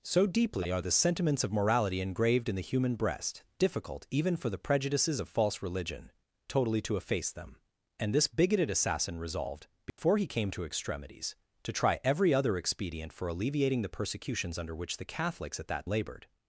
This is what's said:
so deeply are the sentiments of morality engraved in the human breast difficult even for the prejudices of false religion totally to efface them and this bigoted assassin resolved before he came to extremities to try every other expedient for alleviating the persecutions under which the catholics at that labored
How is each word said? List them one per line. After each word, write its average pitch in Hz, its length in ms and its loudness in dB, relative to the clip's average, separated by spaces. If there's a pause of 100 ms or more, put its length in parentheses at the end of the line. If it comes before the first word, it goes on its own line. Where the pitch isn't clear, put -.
so 190 220 4
deeply 175 460 2
are 90 100 2
the 92 80 -4
sentiments 170 540 2
of 98 80 -2
morality 104 500 2
engraved 113 480 2
in 98 60 0
the 92 120 -4
human 127 280 0
breast - 480 -2 (140)
difficult 95 520 -2
even 165 280 0
for 131 120 -2
the 95 100 -4
prejudices 139 600 0
of 92 100 -4
false - 360 0
religion 87 480 -4 (360)
totally 113 340 2
to 104 160 -2
efface 95 340 -2
them 64 280 -14 (400)
and 104 140 -2
this 135 140 4
bigoted 180 420 2
assassin 87 480 -2
resolved 80 480 -6 (220)
before 196 320 2
he 190 80 0
came 104 240 0
to 87 140 -6
extremities - 720 -8 (280)
to 110 100 -6
try 98 300 4
every 151 280 4
other 127 260 2
expedient 80 540 -4
for - 160 -4
alleviating 131 540 0
the 95 80 -2
persecutions 98 680 -4
under 82 160 -6
which 85 220 -6
the - 80 -10
catholics 160 540 -6
at - 80 -8
that 73 220 -4
labored 98 380 -2 (220)